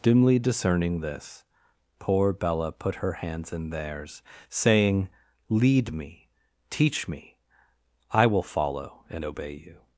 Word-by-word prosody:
Dimly 125 +2 +6
discerning 90 -9 0
this, 75 -2 -9 0.6
poor 100 0 +2
Bella 80 -3 -2
put - - -5
her - - -3
hands 80 -1 -8
in 80 -1 -6
theirs, 75 -2 -9 0.2
saying, 100 -4 +3 0.4
"Lead 125 +2 +4
me, 75 -3 -11 0.4
teach 150 -2 +1
me; - - -12 0.7
I 110 +1 +6
will 100 -6 +3
follow 70 -1 -5
and 80 -2 -8
obey 75 -1 -8
you." 80 +4 -18
85 Hz, 125 wpm, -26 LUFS, 80-110 Hz, 0.7 s, Dimly